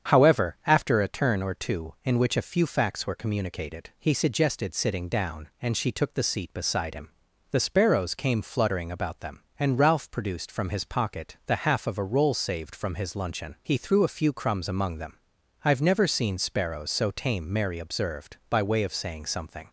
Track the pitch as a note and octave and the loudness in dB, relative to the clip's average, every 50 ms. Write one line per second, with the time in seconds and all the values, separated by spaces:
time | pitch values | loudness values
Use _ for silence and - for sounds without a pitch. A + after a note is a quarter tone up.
0 | _ - - B2+ C3+ D#3+ D3 - F#2+ E2+ - _ _ - D#3 D#3 - - B2 G#2+ | _ 6 8 8 10 8 8 6 2 -2 -2 _ _ 4 4 4 4 2 2 2
1 | G2+ F#2+ - - D3 C3 A2 G2 F#2+ F#2+ F2+ _ - - F2+ E2+ D#2+ D2+ - _ | 2 0 0 0 2 2 2 2 0 -2 -4 _ -4 -4 -2 -2 -4 -8 -12 _
2 | _ C3 B2 A#2+ B2 B2 - B2 - - - F3 E3+ - - - B2 G3 - - | _ 0 2 2 2 2 2 -2 -4 -2 0 0 0 2 2 0 0 0 -2 -4
3 | - - F#2 - - A2 G#2 G2+ F#2+ F2+ - - D#2+ D2 D#2 E2 - - _ _ | -6 -6 -6 -4 -2 -2 -2 -2 -2 -4 -4 -6 -8 -6 -8 -12 -14 -16 _ _
4 | - D#3 C#3 - - D3 A2 - D#3 C#3+ - - A2+ F2+ - - - A#2+ F#2+ F2+ | 0 0 0 2 0 0 2 2 0 0 0 -4 -6 -6 -4 -2 -2 -2 -2 -2
5 | F2 F2 B2 G#2+ F#2+ E2+ D#2 D#2 D2+ - _ _ - A#2+ A2+ - - C3+ - - | -4 -2 -2 -2 -2 -2 -6 -10 -14 -16 _ _ -4 -2 -2 0 -2 -2 0 0
6 | D3 - _ - - - - A2 F2+ - _ F2+ F2 - - G2 E2+ D#2+ D#2 D2+ | -4 -2 _ -4 -2 -2 -4 -4 -6 -6 _ -6 -4 -2 -2 -2 -2 -2 -8 -10
7 | C#2+ - _ _ _ _ _ _ _ _ - C3 - - _ F#3 A3 A3 D#3 G2+ | -14 -14 _ _ _ _ _ _ _ _ 0 0 0 2 _ 4 6 6 4 4
8 | F2+ E2+ - - - C3+ A#2+ A2 - - - B2+ A2+ G#2 G2 F2+ E2+ E2+ F2 F2 | 2 -2 -6 -4 -2 0 0 0 -2 -2 0 0 2 2 2 -2 -4 -6 -4 -4
9 | G2 E2 D#2+ _ - D2+ D2+ - _ _ _ - C#3+ C#3 C3 A#2+ C#3+ D#3 E3 C#3+ | -4 -6 -6 _ -10 -12 -12 -12 _ _ _ -2 0 0 4 4 4 4 4 2
10 | - _ - - G2+ G2+ F2+ E2 - - - - G2+ F2 F#2 F#2+ - _ - B2+ | -2 _ -8 -4 -4 -2 -4 -4 -8 -8 -4 -4 -2 -2 -2 -4 -6 _ -2 -2
11 | A#2 - - F2 D#2+ - - _ _ - - - - D#3 C#3 A2+ - A#2+ F#2+ G#2 | -2 -2 -4 -8 -10 -10 -16 _ _ -4 -2 0 2 0 0 2 0 -4 -2 -2
12 | G2 F#2+ A2 C#3 D3+ D3 A#2+ - - - F#2 E2 D#2+ - - - - G2 E2+ E2+ | -2 0 2 2 2 2 2 0 -2 -4 -4 -4 -6 -10 -10 -6 -4 -4 -2 -4
13 | G2+ F2 - G2+ F#2 F2 D#2+ - - D#2 - _ _ - D3 B2 - - G3 G#3 | -4 -4 -4 -4 -4 -4 -4 -6 -8 -10 -12 _ _ -2 -2 -2 2 2 4 4
14 | F#3+ D3+ - - D#3 D3+ C#3 - - B2 G#2 F#2+ E2+ - F#2 F#2+ G2 F#2 E2 D#2 | 4 2 0 0 0 0 0 0 -2 -2 -2 0 -2 -2 -2 -2 -2 -2 -4 -6
15 | D#2+ D2 - _ _ _ _ _ _ _ _ _ - D3+ C#3+ B2 D3 F3 G3 - | -10 -12 -12 _ _ _ _ _ _ _ _ _ 2 2 2 4 4 2 4 4
16 | G#3 D#3 - - B2+ G#2 F#2+ F2+ - - _ G#2 F#2 E2 D#2 D2+ D2+ - - - | 2 0 2 0 0 0 0 -2 -4 -2 _ -2 -2 -2 -4 -6 -6 -6 -2 0
17 | A2+ G#2 - - - C3+ A2+ F#2 D#2 D#2+ G2 A2 G#2+ F#2+ E2+ E2+ E2 - - - | 0 0 -2 -2 -4 -2 -2 -2 -2 -2 -2 0 0 0 -2 -6 -8 -6 -4 -2
18 | G#2 F2 D#2 C#2+ - - - _ _ _ A#2+ A2 G2+ G2 A2 A2+ G#2 F2+ - - | -2 -2 -4 -8 -12 -16 -20 _ _ _ 0 0 2 2 2 2 2 0 -4 -6
19 | - F#2 D#2+ D#2 D#2 - - F2+ D#2+ - - E2 D#2 - | -8 -8 -8 -8 -8 -6 -6 -6 -6 -8 -12 -16 -14 -14